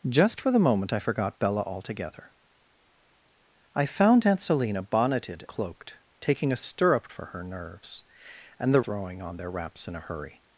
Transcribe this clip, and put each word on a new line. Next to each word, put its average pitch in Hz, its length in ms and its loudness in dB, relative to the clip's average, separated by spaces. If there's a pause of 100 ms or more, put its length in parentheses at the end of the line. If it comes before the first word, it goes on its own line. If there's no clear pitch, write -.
Just 151 340 4
for 269 80 0
the 247 80 4
moment 110 340 4
I 113 80 0
forgot 104 380 -2
Bella 101 240 0
altogether. 95 720 -10 (1400)
I 143 100 2
found 226 400 6
Aunt 196 160 4
Selina 113 400 0
bonneted 113 640 -2
cloaked, - 520 -8 (240)
taking 143 300 0
a 123 40 0
stirrup - 540 2
for - 180 -14
her 90 180 -12
nerves, 90 600 -8 (540)
and 131 160 2
the 135 120 6
throwing 95 360 -6
on 87 180 -10
their 90 120 -6
wraps 85 380 -4
in 87 80 -8
a 82 40 -8
hurry. 76 440 -10 (140)